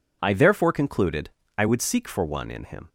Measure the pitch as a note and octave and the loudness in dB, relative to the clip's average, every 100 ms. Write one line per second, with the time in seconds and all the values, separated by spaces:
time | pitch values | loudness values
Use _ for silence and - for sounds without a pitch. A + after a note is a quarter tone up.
0 | _ _ G2 G2+ E3+ G#3 E3+ - C#3+ - | _ _ -2 4 4 6 0 0 -2 0
1 | F2+ D2 - _ _ - G#2+ A#2+ - B3 | 0 0 -8 _ _ -2 0 0 0 -4
2 | - - D#2+ C#2+ A1+ A#1 - G1+ - | -4 -4 -4 -4 -8 -10 -12 -14 -14